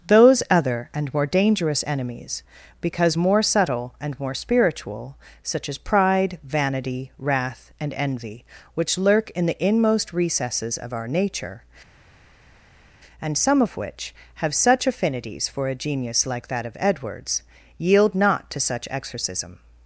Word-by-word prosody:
Those 240 +5 +9
other 130 -10 +2
and 150 -3 -4
more 145 -1 +1
dangerous 185 - +2
enemies, 130 -5 -5 0.4
because 170 -1 +1
more 190 +6 +3
subtle 125 - +1
and 145 -2 -6
more 135 -1 -5
spiritual, 135 - -1 0.3
such 155 -2 -4
as 140 - -5
pride, 190 -2 +2
vanity, 135 -2 -3
wrath, 130 -3 -3
and 145 -2 -4
envy, 125 -5 -5 0.3
which 165 +1 0
lurk 205 +3 +3
in 175 0 -2
the 165 - -3
inmost 220 0 +2
recesses 125 -10 -1
of 120 +1 -12
our 115 0 -6
nature, 185 - -3 1.6
and 155 -2 -3
some 275 - +4
of 225 -7 0
which - - -8 0.2
have 150 - -3
such 250 - +5
affinities 135 - -2
for 135 -1 -4
a 135 - -3
genius 130 -3 0
like 125 -2 -6
that 120 -2 -4
of 115 - -13
Edwards, 200 0 -1 0.4
yield 200 +4 +5
not 200 +1 +2
to 145 - -5
such 120 -2 -1
exorcism. 95 -9 -5
150 Hz, 140 wpm, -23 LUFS, 125-190 Hz, 1.6 s, Those